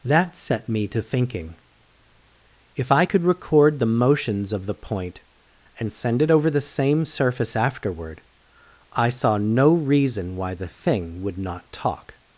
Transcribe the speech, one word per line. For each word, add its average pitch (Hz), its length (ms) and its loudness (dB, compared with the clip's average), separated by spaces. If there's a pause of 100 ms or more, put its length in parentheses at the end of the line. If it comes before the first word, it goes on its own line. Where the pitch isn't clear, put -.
That 165 320 2
set - 320 -2
me 110 200 -2
to 113 140 -2
thinking. 107 540 -4 (1200)
If 131 160 -2
I 151 140 6
could 180 220 0
record 156 540 4
the 123 60 2
motions 113 680 2
of 95 120 -6
the 101 100 -4
point 92 460 -8 (580)
and 110 140 -4
send 123 280 -2
it 156 100 2
over 156 180 4
the 143 120 0
same 147 440 0
surface 127 520 -2
afterward, 87 640 -4 (720)
I 120 160 0
saw 117 280 0
no 117 360 4
reason 135 640 0
why 92 180 -4
the 87 140 -8
thing 90 520 -4
would 95 160 -6
not 90 360 -8
talk. - 460 -6 (180)